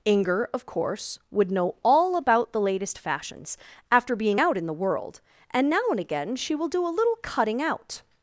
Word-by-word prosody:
Inger, 200 +1 +2
of 255 -1 -5
course, 190 +4 -3
would 205 -2 +2
know 180 -2 0
all 355 +5 +5
about 240 -8 +3
the 220 - -1
latest 195 0 -1
fashions, - - -5 0.3
after 245 0 +5
being 210 -2 +2
out - - +4
in 165 -2 -4
the 160 - -4
world, 190 +5 -4 0.3
and 260 +3 +2
now 385 +7 +3
and - - 0
again 170 - -4
she 280 +5 -2
will 330 +2 -2
do 360 0 -1
a - - -2
little 450 +6 +1
cutting 235 0 -1
out. 320 - -4
230 Hz, 195 wpm, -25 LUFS, 195-300 Hz, 0.3 s, all